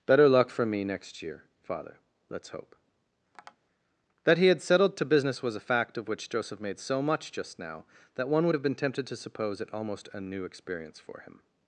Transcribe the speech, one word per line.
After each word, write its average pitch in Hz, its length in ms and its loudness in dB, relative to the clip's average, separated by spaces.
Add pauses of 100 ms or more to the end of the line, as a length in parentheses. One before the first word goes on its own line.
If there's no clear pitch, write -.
Better 139 220 8
luck 127 220 6
for - 160 -2
me 104 180 -2
next - 380 -6
year, 78 220 -10 (180)
father, 78 380 -10 (300)
let's - 200 -10
hope.' - 260 -14 (1500)
That 165 120 6
he 185 100 4
had 180 140 6
settled 190 360 4
to 151 80 -2
business 135 360 2
was 120 140 -4
a 101 60 -8
fact 120 360 -2
of 110 120 -8
which 107 200 -6
Joseph 107 300 -6
made 101 200 -8
so 135 220 -4
much 151 300 -2
just - 280 -12
now 80 260 -14 (300)
that 127 140 -4
one 156 160 2
would 165 120 2
have 143 80 -2
been 139 120 0
tempted 135 320 -4
to 123 100 -10
suppose 107 440 -8
it 107 120 -8
almost 107 400 -8
a 104 80 -10
new 95 240 -8
experience 80 540 -12
for - 240 -18
him. 50 180 -20 (280)